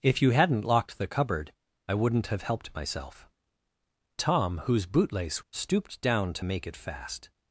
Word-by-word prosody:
If 130 -1 +4
you 130 -2 +7
hadn't 120 - +5
locked 115 -1 +2
the 100 - -2
cupboard, 90 - -2 0.3
I 95 - -1
wouldn't 115 +2 +2
have 100 -2 -3
helped 115 -1 -4
myself." - - -7 0.9
Tom, 90 -1 +2
whose 115 -7 +2
bootlace 90 -3 0
stooped 195 +1 -2
down 110 -8 +2
to 95 - -5
make 95 0 -3
it - - -9
fast. - - -9
110 Hz, 160 wpm, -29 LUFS, 95-120 Hz, 0.9 s, you